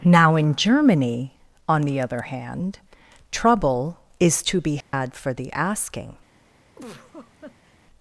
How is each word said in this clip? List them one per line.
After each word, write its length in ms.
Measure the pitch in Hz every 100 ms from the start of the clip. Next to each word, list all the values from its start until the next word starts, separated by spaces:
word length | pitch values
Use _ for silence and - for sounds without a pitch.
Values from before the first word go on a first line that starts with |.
Now, 320 | 175 175 160
in 200 | 160 151
Germany, 760 | 139 196 269 294 160 123 120 131 _ _ _ -
on 160 | 156
the 180 | 147 139
other 200 | 127 123
hand, 580 | - 131 120 135 185 - _ _ _ _ _
trouble 680 | - 226 233 151 123 147 - _ _
is 220 | 175 -
to 160 | - 185
be 180 | 156 143
had 360 | - 139 131
for 180 | - 139
the 220 | 123 127
asking. 640 | - 170 208 - - - - _ _ _ _ _ - 233 180 _ 320 233 _ 311 _ _ _ _ _